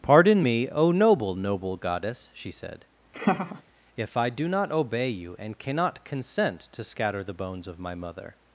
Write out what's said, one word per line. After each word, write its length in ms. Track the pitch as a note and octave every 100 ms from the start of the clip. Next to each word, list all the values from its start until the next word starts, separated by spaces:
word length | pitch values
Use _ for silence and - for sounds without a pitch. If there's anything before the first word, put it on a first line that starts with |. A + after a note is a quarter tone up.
"Pardon 420 | - D3+ F3+ G#3
me, 280 | C3+ A#2 B2+
O 240 | D3+ E3
noble 420 | F3+ A3 F3+ G2+
noble 400 | F#2 G2 G2 F#2+
goddess," 560 | F#2 F#2 F2 G2 A#2+ -
she 200 | - G2+
said, 320 | - F2 - - _ _ - - F3+ F3+ - _ _ _ -
"if 180 | G#2+ B2+
I 140 | A#2+
do 180 | A#2+ E3
not 240 | F#3+ G3+
obey 380 | D#3 C3 A2+ B2+
you 260 | G2 F2 -
and 220 | G#2+ G#2+
cannot 460 | - D3 F3 - -
consent 640 | C#3 B2+ - G3+ F2 -
to 120 | -
scatter 400 | G#2+ - G#2+ G2
the 100 | G2
bones 340 | F2+ F#2 F#2 F2
of 100 | E2+
my 160 | F2+
mother." 440 | F2 F2 E2+ G2 _ _